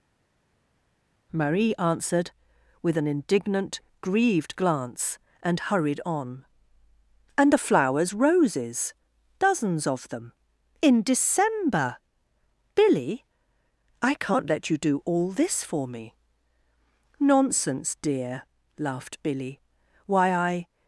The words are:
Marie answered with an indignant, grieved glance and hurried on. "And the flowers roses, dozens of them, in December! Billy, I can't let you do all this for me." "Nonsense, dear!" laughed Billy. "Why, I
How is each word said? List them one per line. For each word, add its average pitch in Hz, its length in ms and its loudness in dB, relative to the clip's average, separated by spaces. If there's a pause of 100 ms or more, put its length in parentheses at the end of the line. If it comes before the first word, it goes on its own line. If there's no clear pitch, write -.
(1300)
Marie 170 460 0
answered 170 540 -2 (500)
with 165 160 0
an 151 80 0
indignant, 190 760 -2 (220)
grieved 202 540 0
glance 139 600 -2 (240)
and 175 180 0
hurried 151 440 -2
on. 135 420 -8 (920)
"And 285 140 6
the 294 60 4
flowers 151 560 2
roses, 214 800 0 (440)
dozens 208 480 0
of 135 220 -4
them, 117 240 -12 (500)
in 247 200 6
December! 262 960 0 (760)
Billy, 233 500 2 (760)
I 277 120 2
can't - 340 -2
let - 220 -2
you 156 80 0
do 143 260 0
all 175 260 0
this 269 320 -2
for 143 240 -6
me." 117 280 -14 (1040)
"Nonsense, 269 800 2
dear!" 127 440 -4 (320)
laughed 135 460 -8
Billy. 135 380 -6 (460)
"Why, 190 240 4
I 175 380 -2 (180)